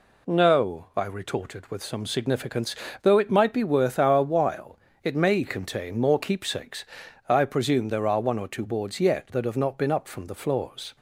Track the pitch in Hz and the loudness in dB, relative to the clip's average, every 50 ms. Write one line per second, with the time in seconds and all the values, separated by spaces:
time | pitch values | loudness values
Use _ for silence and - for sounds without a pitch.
0 | _ _ _ _ _ - 170 170 175 170 160 143 113 92 85 82 82 _ _ 98 | _ _ _ _ _ 0 4 6 6 8 6 6 4 0 -4 -8 -14 _ _ -4
1 | 98 101 95 104 98 - - 107 92 - - 101 - - 107 101 - - - 107 | -4 -4 -6 -10 -6 -4 -4 -6 -6 -8 -14 -16 -12 -12 -12 -12 -10 -8 -8 -6
2 | 107 - - 131 113 131 131 120 - 127 - 120 117 - - - - - - - | -6 -2 -4 -2 0 0 -2 -2 -2 -6 -4 -4 -4 -4 -8 -10 -12 -14 -14 0
3 | - 196 202 208 202 - 196 196 220 226 - 247 226 170 143 135 127 127 - - | 4 6 6 6 4 4 4 4 4 4 2 -2 0 2 2 2 2 2 2 2
4 | 143 135 139 139 139 143 160 170 151 113 - - 60 - - _ _ _ _ _ | 4 4 4 4 2 2 2 2 2 0 -2 -4 -14 -18 -20 _ _ _ _ _
5 | _ 165 135 151 165 185 208 196 123 - - - 92 - - 104 87 87 95 113 | _ -2 0 2 2 2 2 0 -2 -4 -6 -8 -8 -6 -8 -8 -8 -4 -4 0
6 | 123 139 151 147 - - 196 190 - - - - 69 - - - - _ - - | 2 2 2 2 0 -4 -4 -4 -4 -6 -6 -6 -8 -10 -16 -16 -16 _ -18 -20
7 | - - - - _ - 123 139 143 131 - 143 120 131 147 131 107 110 110 107 | -20 -20 -20 -20 _ 2 2 2 2 2 0 -2 0 2 2 2 2 0 -2 0
8 | 107 107 104 110 117 127 120 107 98 92 - - 107 107 117 110 104 101 - - | 0 2 0 2 0 0 -2 -2 -4 -6 -6 -8 -6 -4 -4 -4 -4 -6 -4 0
9 | 175 185 127 76 - - - 127 120 120 110 131 139 139 131 - 143 135 156 147 | 2 2 2 0 -4 -4 -4 -2 -2 -2 -2 0 -2 -2 0 -2 -2 0 0 -2
10 | - - - 110 90 85 101 - - 147 139 120 82 - - - - - - _ | -4 -8 -14 -12 -10 -12 -12 -6 -2 -2 -2 -2 -2 -6 -10 -14 -16 -16 -16 _